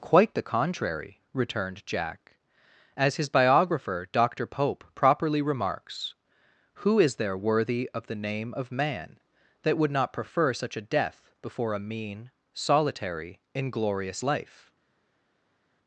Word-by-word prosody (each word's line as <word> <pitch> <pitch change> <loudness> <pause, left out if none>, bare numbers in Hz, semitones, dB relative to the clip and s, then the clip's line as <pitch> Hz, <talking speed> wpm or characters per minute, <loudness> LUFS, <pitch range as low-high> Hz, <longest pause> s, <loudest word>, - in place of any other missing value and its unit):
"Quite 185 +7 +7
the - - -1
contrary," 140 - -2
returned 100 -7 -3
Jack. - - -5 0.6
"As 135 0 +3
his 155 -3 0
biographer, 130 - +4
Doctor 120 0 +3
Pope, 140 0 -2
properly 150 +2 +4
remarks, 145 -3 -3 0.6
'Who 205 +1 +3
is 145 - +6
there 100 -4 -2
worthy 110 +5 +1
of 115 - -5
the - - -6
name 105 +2 -5
of 130 -3 -6
man, 140 +2 -3 0.5
that 155 - +3
would 155 -2 +2
not 135 -3 +1
prefer 130 +4 +1
such 120 -1 -6
a 105 - -8
death - - -1
before 115 -3 -4
a 100 - -2
mean, 110 +2 -8 0.2
solitary, 100 - 0 0.2
inglorious 105 -8 -2
life?' - - -3
120 Hz, 130 wpm, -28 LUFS, 105-145 Hz, 0.6 s, Quite